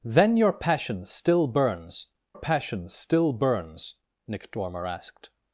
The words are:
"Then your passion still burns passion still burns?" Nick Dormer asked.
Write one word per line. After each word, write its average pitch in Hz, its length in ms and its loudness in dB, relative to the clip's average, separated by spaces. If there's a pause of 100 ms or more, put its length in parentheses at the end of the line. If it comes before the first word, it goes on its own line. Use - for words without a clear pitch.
"Then 170 320 4
your 220 160 6
passion 131 540 -2
still 175 400 2
burns 110 600 0 (260)
passion 110 560 -4
still 165 420 0
burns?" 107 640 -2 (320)
Nick - 240 -8
Dormer 90 340 -6
asked. - 460 -10 (220)